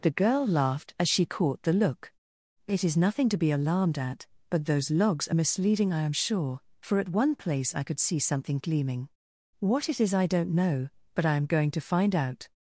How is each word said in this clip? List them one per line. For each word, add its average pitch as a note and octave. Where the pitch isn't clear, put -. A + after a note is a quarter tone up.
The E3+
girl B3
laughed C#3+
as F3
she F3+
caught -
the E3
look. F#3+
"It -
is D#3+
nothing G#3
to G#3
be D#3+
alarmed D3+
at; B2+
but D#3
those C#3+
logs E3
are -
misleading F#3+
I D#3
am D3+
sure, C#3+
for G3+
at G3
one B3+
place C#3
I C#3+
could D3
see D#3+
something C#3
gleaming. C3+
What A#3
it C4+
is G3
I F#3
don't F3
know, D#3
but D#3+
I D3+
am C#3+
going D3+
to D#3
find F#3+
out." C3